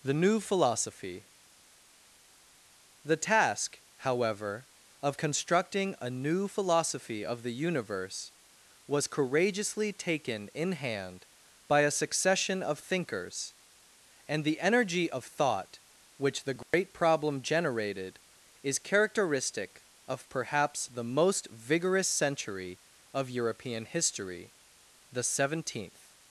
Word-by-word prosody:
THE 135 +1 +1
NEW 195 +8 +5
PHILOSOPHY. 110 - 0 1.8
The 160 +2 +3
task, 215 +7 +3
however, 110 -3 -2 0.3
of 140 0 -1
constructing 175 +6 +1
a 125 - -4
new 150 +10 -1
philosophy 165 - 0
of 120 0 -5
the 125 - -4
universe 115 - -4 0.6
was 145 -5 +1
courageously 195 - +1
taken 145 - -4
in 165 +6 -2
hand 105 - -6 0.4
by 145 0 +7
a 145 0 +5
succession 185 +5 +3
of 150 0 -2
thinkers, 180 +1 -4 0.7
and 150 +1 -2
the 155 +1 +1
energy 180 -4 +4
of 130 -3 -6
thought - - -1 0.4
which 140 0 -1
the 135 - -2
great 160 +9 -1
problem 155 -4 +3
generated 110 - -1 0.4
is 135 -1 +1
characteristic 200 - +1 0.2
of - - -7
perhaps 145 0 0
the 120 -1 -8
most 165 +10 +3
vigorous 170 +12 +2
century 105 - -1 0.4
of 135 -2 -2
European 115 -1 -3
history 100 - -1 0.6
the 125 0 -3
seventeenth. 140 - -1
145 Hz, 105 wpm, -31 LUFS, 120-175 Hz, 1.8 s, by